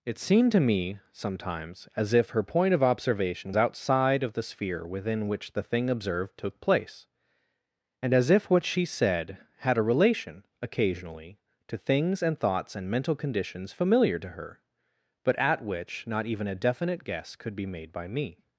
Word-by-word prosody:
It 115 Hz, -2 st, -6 dB
seemed 230 Hz, -, +5 dB
to 200 Hz, -, +7 dB
me, 100 Hz, -, +1 dB
sometimes, 90 Hz, -3 st, -7 dB
as 110 Hz, -1 st, -1 dB
if 120 Hz, -1 st, +5 dB
her 110 Hz, -, +2 dB
point 175 Hz, -, +2 dB
of 175 Hz, -, +3 dB
observation 100 Hz, -7 st, +1 dB
outside 130 Hz, +4 st, +3 dB
of 125 Hz, -5 st, -3 dB
the 115 Hz, -, -3 dB
sphere 90 Hz, -7 st, -6 dB
within 105 Hz, +4 st, -3 dB
which 105 Hz, 0 st, -5 dB
the 105 Hz, -, -3 dB
thing 120 Hz, +3 st, -1 dB
observed 100 Hz, -6 st, -3 dB
took -, -, -7 dB
place; -, -, 0 dB, 0.9 s
and 130 Hz, 0 st, +1 dB
as 125 Hz, +2 st, +5 dB
if 200 Hz, 0 st, +5 dB
what 180 Hz, -1 st, +6 dB
she 180 Hz, -1 st, 0 dB
said, 95 Hz, -, -1 dB, 0.2 s
had 125 Hz, -3 st, +1 dB
a -, -, +5 dB
relation, 120 Hz, -, +2 dB, 0.2 s
occasionally, 90 Hz, 0 st, -4 dB, 0.3 s
to -, -, -7 dB
things 165 Hz, +8 st, +1 dB
and 160 Hz, -3 st, +1 dB
thoughts 95 Hz, +2 st, -1 dB
and 95 Hz, -2 st, -7 dB
mental 130 Hz, +8 st, 0 dB
conditions 100 Hz, -, -5 dB
familiar 220 Hz, +6 st, +3 dB
to 95 Hz, -, -10 dB
her, 85 Hz, -, -13 dB, 0.6 s
but -, -, +3 dB
at -, -, +2 dB
which 85 Hz, +6 st, -6 dB
not 110 Hz, -1 st, -2 dB
even 110 Hz, -2 st, -4 dB
a 100 Hz, -, -3 dB
definite 125 Hz, -, -1 dB
guess -, -, -7 dB
could 115 Hz, -4 st, -10 dB
be 100 Hz, -2 st, -5 dB
made 80 Hz, -4 st, -10 dB
by 85 Hz, 0 st, -8 dB
me. 140 Hz, +9 st, -6 dB
110 Hz, 180 wpm, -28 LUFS, 95-135 Hz, 0.9 s, to